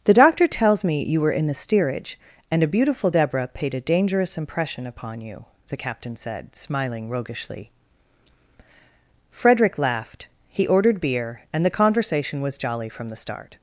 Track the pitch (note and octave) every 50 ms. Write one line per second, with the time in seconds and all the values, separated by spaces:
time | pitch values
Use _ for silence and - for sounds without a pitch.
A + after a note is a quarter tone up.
0 | _ - G3 A3 C4 D#4+ D#4+ - F4 D#4+ - - A3+ G#3+ G#3+ G3 - F3+ D3+ D3
1 | - - D#3 D#3+ D3+ D#3 - - D#3 D3+ C#3 - - - A3 G#3 E3+ C3+ C#3 F3+
2 | - - - _ _ - _ _ _ _ D#3+ E3 D#3+ D3 D#3 G#3+ C4+ D4 C4 -
3 | - F#3 D#3 E3+ D3+ C#3 - C3 B2+ - _ - D#3 C#3 C3 C3 B2+ - E3 F3+
4 | G3 G3 F#3+ F#3+ F#3 F3 - E3 D#3 - - F3 E3 - - - B2+ B2 - -
5 | - A2+ A2+ A2+ A2 A2 G2 - A2 _ _ _ _ - - - - B2+ A#2 _
6 | - A#2+ A#2 - - A#2 A2 F2+ B1 - - - - - D3 C#3 C3+ B2+ A#2 A2+
7 | A2 A2+ B2 B2 A#2 - A2+ - - - - G#2+ G#2+ _ _ _ _ _ _ _
8 | _ _ _ _ _ _ _ _ _ _ _ - - _ _ _ _ _ _ _
9 | _ _ _ _ _ _ _ - - A#3+ B3 A3+ A#3 F#3+ - - C#3+ B2+ A#2+ A2+
10 | A2+ - - _ - _ _ _ _ _ _ - - - F3+ F#3+ G3 A#3 A3 F3+
11 | - C#3 B2+ B2 A#2 A#2 A#2 - _ _ - D#3 E3+ F3+ - - G#3+ G#3+ G#3 A#3
12 | G#3+ - D#3+ D3 C#3 - - C#3 C#3 C#3 C3+ - - B2 A#2 A#2 A2+ A2 - -
13 | A#2 A2+ A2 - - - G#2+ G2+ - _ - _